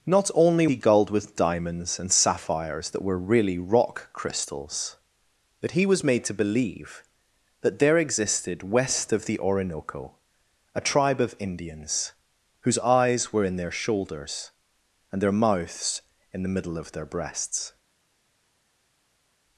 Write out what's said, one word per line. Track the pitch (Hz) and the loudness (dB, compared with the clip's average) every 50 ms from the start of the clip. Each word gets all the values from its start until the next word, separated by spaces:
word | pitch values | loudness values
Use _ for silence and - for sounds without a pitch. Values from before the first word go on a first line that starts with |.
| _ | _
Not | - 185 202 196 - - | 4 4 4 4 4 4
only | 156 165 175 170 165 165 | 6 6 6 6 6 4
he | 156 131 | 4 2
gulled | 110 - 113 107 104 104 95 | 4 6 6 8 8 6 4
with | 101 104 101 - _ | 2 -2 -2 -2 _
diamonds | - 92 85 85 85 85 85 85 87 87 87 - - | 0 0 2 2 -2 -4 -4 -6 -6 -6 -6 -6 -6
and | 87 92 | -2 0
sapphires | - - - 107 90 87 - - 82 78 80 80 73 78 78 - | 2 4 4 2 2 0 -2 -4 -4 -2 -2 -4 -6 -6 -8 -6
that | - - | -6 -4
were | - 98 92 | -2 -2 -2
really | 90 90 95 117 120 104 95 90 | -2 2 4 4 4 4 2 -2
rock | 87 90 92 107 123 - - - - - _ | -4 -2 2 4 4 4 2 -4 -14 -16 _
crystals, | - - - - - - - - - 71 71 - - - - - - _ _ _ _ _ _ _ _ _ _ _ _ _ | -14 -8 -8 -6 -6 -6 -6 -6 -8 -10 -10 -8 -8 -8 -8 -8 -12 _ _ _ _ _ _ _ _ _ _ _ _ _
but | - 120 | -6 -2
he | - 170 196 | 0 0 2
was | 196 190 160 151 | 2 2 2 4
made | 139 123 117 - | 2 2 2 0
to | - 104 | -4 -2
believe | 101 107 101 104 123 127 95 76 - 76 - - - _ _ _ _ _ _ _ _ _ _ _ _ | 0 0 2 2 0 0 0 -4 -10 -16 -16 -18 -20 _ _ _ _ _ _ _ _ _ _ _ _
that | - 120 95 - | -2 -2 2 4
there | 143 147 160 | 4 4 4
existed | 170 160 139 113 - 107 101 - - - 95 87 82 | 2 2 0 -2 -2 -2 -2 -2 -4 -4 -6 -8 -6
west | 92 95 104 123 131 127 - - - - 113 | -4 0 0 0 2 0 -2 -4 -2 -2 -2
of | 101 - | -2 0
the | - 110 - | -4 -4 -2
Orinoco | - 95 98 98 95 92 80 76 - - - 73 65 64 _ _ _ _ _ _ _ _ _ _ _ _ _ | 0 0 0 0 -2 -4 -6 -8 -10 -10 -12 -12 -12 -14 _ _ _ _ _ _ _ _ _ _ _ _ _
a | - | -4
tribe | - - - 147 139 139 135 120 | -4 0 2 2 2 2 2 0
of | 123 110 - - | 0 -2 -2 -8
Indians | 101 95 90 82 85 82 78 78 76 76 - - - - _ _ _ _ _ _ _ _ _ _ | -8 -8 -6 -8 -8 -10 -10 -12 -8 -6 -6 -6 -6 -6 _ _ _ _ _ _ _ _ _ _
whose | - 127 117 | 0 0 0
eyes | 117 - 120 127 127 123 123 123 120 - - - | 2 2 4 4 4 4 4 2 0 -2 -2 0
were | 107 101 | 0 0
in | 92 92 | 0 0
their | 90 87 85 | -2 -4 -6
shoulders, | - - - - 110 98 95 - 82 73 71 - - - - - _ _ _ _ _ _ _ _ _ _ _ _ | -6 -6 -2 -2 0 -2 -2 -4 -8 -12 -10 -10 -10 -12 -12 -14 _ _ _ _ _ _ _ _ _ _ _ _
and | - 98 | -4 0
their | 104 98 | 0 2
mouths | 98 104 117 110 101 90 85 82 - - - - - - _ _ _ _ _ _ | 2 4 4 4 2 2 -2 -6 -10 -8 -6 -6 -6 -8 _ _ _ _ _ _
in | - 92 92 | -8 -6 -4
the | 95 | -2
middle | 95 95 82 87 82 | -4 -4 -4 -4 -8
of | 82 76 - | -8 -8 -10
their | - 85 78 | -10 -10 -10
breasts. | 73 - 87 78 73 - - - - - - - - _ _ _ _ _ _ _ _ _ _ _ _ _ _ _ _ _ _ _ _ _ _ _ _ _ _ _ _ _ _ _ _ _ _ _ _ _ | -6 -6 -6 -6 -6 -8 -8 -8 -6 -8 -8 -8 -10 _ _ _ _ _ _ _ _ _ _ _ _ _ _ _ _ _ _ _ _ _ _ _ _ _ _ _ _ _ _ _ _ _ _ _ _ _